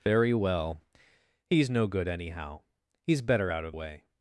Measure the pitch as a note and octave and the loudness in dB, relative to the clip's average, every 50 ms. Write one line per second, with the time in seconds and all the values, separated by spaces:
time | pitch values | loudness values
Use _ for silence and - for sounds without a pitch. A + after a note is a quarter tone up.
0 | _ G#2+ G#2+ A2+ A#2 A#2+ A#2+ A2+ G2 F#2 F#2 E2+ D#2 D#2+ D#2+ D#2 _ _ _ - | _ 4 4 4 4 4 2 2 2 0 0 0 -2 -4 -6 -10 _ _ _ -20
1 | - _ _ _ _ _ _ _ _ _ F3+ D#3+ C#3+ B2 B2 A#2 A2+ G2 G2+ F#2+ | -20 _ _ _ _ _ _ _ _ _ 2 2 2 2 2 0 0 2 0 -2
2 | F2 F2 F2 F2 F2 E2 E2 E2 D#2 D2 D2 - _ _ _ _ _ _ _ _ | -2 -2 -4 -6 -8 -10 -8 -10 -10 -10 -12 -16 _ _ _ _ _ _ _ _
3 | _ - E3 C#3 A#2+ A2+ B2 G#2+ G2 F2+ E2 D#2+ D#2+ D#2+ D#2+ D#2+ D#2+ D#2 D2+ D2+ | _ -2 -2 0 2 0 2 2 2 0 -2 -4 -4 -6 -8 -10 -10 -10 -12 -16
4 | _ _ _ _ | _ _ _ _